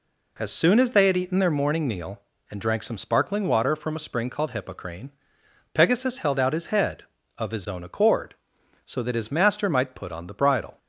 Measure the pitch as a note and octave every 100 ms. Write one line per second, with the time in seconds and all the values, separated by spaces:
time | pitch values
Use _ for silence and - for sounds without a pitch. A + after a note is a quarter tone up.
0 | _ _ _ - A2+ - E3 A3 B3+ G#3
1 | G3 F#3 F3+ F#3 F#3 D3 C#3+ D#3+ D3 F#2+
2 | E2 G#2 _ _ _ G2+ A2+ A2 - G#2+
3 | - B2 - G#3 F#3+ A#2 A#2+ D3+ D#3 D#3
4 | - B2 B2 - D#3 G#2 - F#2 F2+ F2
5 | C3+ _ _ _ _ _ _ - F3+ A#3+
6 | B3+ - D3+ C#3 C3 D#3+ - G#3+ A#2+ D#2
7 | - _ _ - A2 G#2+ F#2+ F#2 F2 -
8 | G#3+ A#2+ - - _ _ _ _ - -
9 | A#2+ A#2 G#2+ D3 G3+ - G3 C3+ C3+ -
10 | F#2 E2 F2 G2 C#3+ B2+ - _